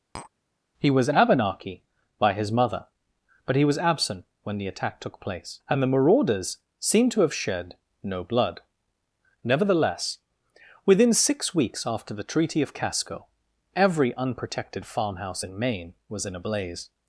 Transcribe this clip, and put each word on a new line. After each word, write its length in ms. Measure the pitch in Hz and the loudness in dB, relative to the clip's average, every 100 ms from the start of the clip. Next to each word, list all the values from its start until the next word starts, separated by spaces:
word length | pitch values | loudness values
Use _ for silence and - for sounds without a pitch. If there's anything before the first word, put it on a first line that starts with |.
| _ - - _ _ _ _ _ | _ -16 -16 _ _ _ _ _
He 120 | 143 | 2
was 180 | 135 123 | 4 4
Abenaki 720 | 151 240 156 101 - 98 90 _ _ _ _ | 4 4 4 2 -4 -12 -14 _ _ _ _
by 140 | 104 | 2
his 200 | 98 104 | 2 0
mother; 340 | 117 123 - - _ _ _ _ _ - | 2 2 0 -10 _ _ _ _ _ -2
but 100 | 135 | 2
he 80 | |
was 140 | 147 139 | 2 2
absent 480 | 170 156 - 92 - _ | 0 0 -2 -4 -12 _
when 160 | - 101 | -8 -4
the 80 | 98 | -6
attack 340 | - 113 - | -4 -8 -6
took 200 | - - | -12 -10
place, 400 | - 90 - - - | -8 -8 -12 -20 -4
and 120 | 139 | 0
the 40 | 131 | 2
marauders 720 | 135 139 247 196 101 90 - _ _ | 4 4 4 2 0 -4 -10 _ _
seem 300 | - 208 247 | 2 4 4
to 120 | 220 | 2
have 100 | 160 | 0
shed 440 | - - 90 90 - _ _ | 0 -4 -6 -8 -18 _ _
no 200 | 101 92 | -6 -6
blood. 380 | 90 117 101 82 _ _ _ _ _ _ _ _ | 0 0 0 -4 _ _ _ _ _ _ _ _
Nevertheless, 760 | 117 139 202 175 113 85 - - _ _ _ _ - - | -2 0 2 2 2 -2 -8 -10 _ _ _ _ -20 -4
within 300 | - 190 240 | 4 6 6
six 400 | 220 - 285 - | 4 2 0 -2
weeks 320 | 175 110 - 120 | 0 0 -2 -6
after 260 | 110 - | -6 -8
the 120 | 104 | -10
Treaty 360 | 101 156 160 160 | -2 -2 0 -2
of 140 | 135 | -4
Casco, 520 | - 104 - - 95 - _ _ _ _ | -4 -4 -4 -6 -12 -14 _ _ _ _
every 400 | - 196 156 123 120 | 2 2 4 0 0
unprotected 680 | 131 117 113 - - 101 | -4 -4 -6 -8 -8 -12
farmhouse 640 | 92 - 107 92 98 90 | -6 -4 -4 -4 -8 -8
in 120 | 92 95 | -10 -4
Maine 380 | 127 101 87 - _ | -4 -4 -8 -18 _
was 180 | 104 101 | -8 -8
in 80 | |
a 60 | 90 | -8
blaze. 500 | 107 107 90 85 - _ | -4 -4 -4 -10 -14 _